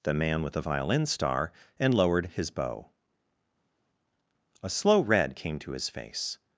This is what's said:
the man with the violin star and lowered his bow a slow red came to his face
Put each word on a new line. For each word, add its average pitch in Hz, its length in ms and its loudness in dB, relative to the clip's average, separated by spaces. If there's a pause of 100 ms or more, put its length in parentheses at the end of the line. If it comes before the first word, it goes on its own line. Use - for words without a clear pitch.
the 76 100 0
man 78 300 0
with 71 100 -6
the 78 100 -2
violin 82 440 0
star 71 460 -2 (260)
and 131 160 2
lowered 87 420 4
his 87 140 -4
bow 60 380 -6 (1700)
a 95 80 -6
slow 208 320 4
red 98 340 2
came 76 240 -4
to - 120 -10
his 65 180 -6
face - 480 -10 (200)